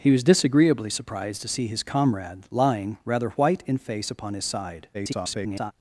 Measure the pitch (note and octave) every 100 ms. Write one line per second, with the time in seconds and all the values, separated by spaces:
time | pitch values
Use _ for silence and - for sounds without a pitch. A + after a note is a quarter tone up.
0 | C#3+ C3 B2+ F#3 C3+ C#3+ D#3+ B2 G#2+ -
1 | A#2 G2+ G2+ G2+ A2+ - A#2 A2 - C#3+
2 | C#3 G2+ F2 F#2 F#2+ A#2 C3+ A2 G2+ G#2+
3 | - A#2+ A#2 - C#3+ F#3 - C3 - G#2+
4 | G2+ - G#2+ G2+ - G#2+ F#2 E2 - G#2
5 | G2 G#2+ F2+ A2 G#2 G2 G#2+ _